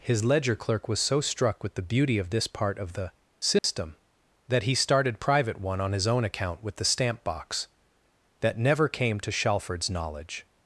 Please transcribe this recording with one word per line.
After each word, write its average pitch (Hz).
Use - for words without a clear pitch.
His 113
ledger 127
clerk 110
was 107
so 143
struck -
with -
the -
beauty 123
of 90
this 113
part 101
of 90
the 92
System, -
that 123
he 131
started 135
private 139
one 95
on 98
his 98
own 120
account 92
with 107
the 98
stamp 120
box, -
that 110
never 143
came 113
to -
Shalford's 98
knowledge. 80